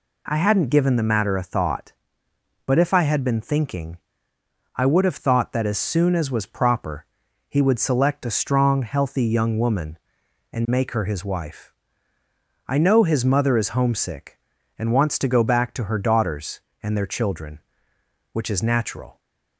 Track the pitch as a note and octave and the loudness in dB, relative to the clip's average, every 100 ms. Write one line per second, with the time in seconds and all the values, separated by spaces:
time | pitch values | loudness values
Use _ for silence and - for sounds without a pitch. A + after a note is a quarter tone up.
0 | _ _ - D#3 G3 G#3 B2+ D3 C3+ B2 | _ _ -4 0 2 2 4 2 4 2
1 | A2 G#2+ G#2 F#2+ F2+ G2+ E2+ C2+ - _ | 2 2 2 -2 -2 -2 0 -2 -8 _
2 | _ _ _ _ _ _ - C#3 F3 F#3 | _ _ _ _ _ _ 0 2 4 2
3 | D3+ D3+ B2+ A2+ - D3+ D3+ F2+ D#2+ F2 | 2 0 0 -2 -2 -2 -2 -6 -8 -12
4 | _ _ _ _ _ _ _ - C3+ D#3+ | _ _ _ _ _ _ _ -2 2 2
5 | F#3 - C#3 B2+ G#2+ A#2 G#2 G#2 - E3 | 0 -2 0 0 0 -2 -2 -2 -2 0
6 | F3 F3 C#3+ B2 - - B2 A#2+ D#2 D2 | 2 0 -2 -4 -6 -2 0 0 -4 -10
7 | _ _ _ _ _ C#3+ C3+ B2 - B2 | _ _ _ _ _ 0 2 2 0 2
8 | C#3 - A#2+ - - C#3 C#3 C3+ A#2 C#3+ | 0 0 -6 -6 0 2 2 2 -2 -2
9 | C#3 - A#2 A2+ A2+ A2 A#2+ G2+ D#2+ D#2+ | -2 0 0 2 0 0 0 0 -4 -10
10 | _ _ _ _ _ A2+ A#2 B2+ C3 A2+ | _ _ _ _ _ -4 0 0 0 -2
11 | F#2+ G2 G2 F2+ D#2 - - _ _ _ | -2 -2 -4 -6 -6 -12 -20 _ _ _
12 | _ _ _ _ _ _ - C#3 E3+ A3 | _ _ _ _ _ _ -4 0 4 4
13 | F3 D3 B2+ C3+ C#3 A#2+ G#2 B2 B2 A2+ | 4 2 2 2 2 0 0 0 0 -2
14 | - C#2+ - _ _ _ _ - A2+ A#2+ | -4 -8 -14 _ _ _ _ -6 0 2
15 | D3+ - C3 A#2+ A2+ A#2+ B2 - G#2 G#2+ | 0 0 0 2 2 0 0 -4 -4 -2
16 | G#2+ A2+ F#2 D2 - - _ _ G#2+ G#2+ | 2 2 0 -4 -8 -14 _ _ -4 -2
17 | G2 - G#2+ F2 D2+ D2+ _ _ _ _ | -4 -2 -2 -2 -8 -12 _ _ _ _
18 | _ _ _ A#2 A2 G2+ A2+ A#2 A2 - | _ _ _ -8 -4 -2 0 -2 -2 -12
19 | B1 _ _ _ _ | -16 _ _ _ _